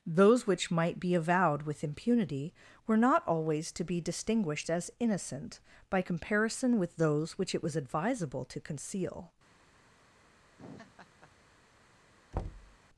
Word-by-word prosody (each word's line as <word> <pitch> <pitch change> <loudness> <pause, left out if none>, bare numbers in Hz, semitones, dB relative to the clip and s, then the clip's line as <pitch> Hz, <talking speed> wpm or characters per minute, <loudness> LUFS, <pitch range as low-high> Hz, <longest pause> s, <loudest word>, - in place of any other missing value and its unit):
Those 200 +8 +7
which 185 -2 +1
might 170 0 +1
be 180 -1 0
avowed 175 -3 +3
with 150 +1 -7
impunity 160 - -1 0.3
were 220 -1 +4
not 275 +9 +6
always 160 -1 0
to 185 - -4
be 175 0 -3
distinguished 175 -1 -2
as 170 +1 -1
innocent 220 -7 -3 0.3
by 190 -1 +3
comparison 215 - +1
with 175 -3 -2
those 160 +1 0
which 190 0 -2
it 180 - -2
was 165 0 -4
advisable 155 - -3
to 150 - -11
conceal. 165 +3 -7
175 Hz, 115 wpm, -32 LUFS, 160-205 Hz, 0.3 s, Those